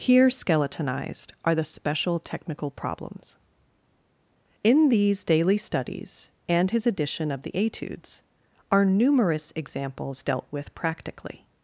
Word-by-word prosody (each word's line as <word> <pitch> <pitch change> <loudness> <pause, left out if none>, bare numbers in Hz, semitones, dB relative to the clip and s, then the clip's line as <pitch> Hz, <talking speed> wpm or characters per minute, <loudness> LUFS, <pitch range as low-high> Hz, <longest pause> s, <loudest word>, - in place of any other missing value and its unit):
Here 255 0 +7
skeletonized 150 - -1
are 165 - +3
the 160 -1 0
special 155 +4 -1
technical 150 -3 -7
problems. 140 - -9 1.3
In 290 +7 +7
these 205 -5 +3
Daily 170 +5 +4
Studies, 215 - -6 0.2
and 175 +2 +3
his 230 +1 0
edition 155 -7 -1
of 135 -1 -5
the - - -8
Etudes, 215 +4 -4 0.5
are 200 0 +6
numerous 195 - +3
examples 135 -2 -6
dealt - - -2
with 145 -1 -8
practically. 165 -1 -7
170 Hz, 120 wpm, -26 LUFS, 150-210 Hz, 1.3 s, Here